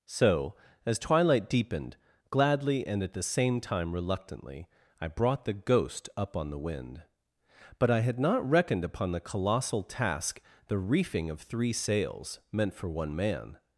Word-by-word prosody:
So, - - +3 0.3
as 115 -2 +1
twilight 155 - +4
deepened, 80 - -1 0.3
gladly 140 -1 +3
and 100 -1 -2
at 95 - -5
the 90 - -5
same 125 +4 +2
time 85 -7 -3
reluctantly, 90 -4 -6 0.3
I 80 - -4
brought 125 - 0
the 110 - -1
Ghost 120 +5 +1
up - - -4
on 75 -1 -3
the 75 - -7
wind. 70 -5 -8 0.7
But 125 - +4
I 115 -2 +4
had 125 +1 0
not 155 - +2
reckoned 165 - +4
upon 90 +1 -3
the 85 +1 -3
colossal 105 +2 0
task - - -2 0.3
the 105 - -1
reefing 100 - 0
of 80 0 -8
three 120 0 -2
sails 110 -3 -1
meant 105 -3 0
for 90 - -7
one 80 -2 -4
man. 100 +4 -3
105 Hz, 160 wpm, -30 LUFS, 85-125 Hz, 0.7 s, twilight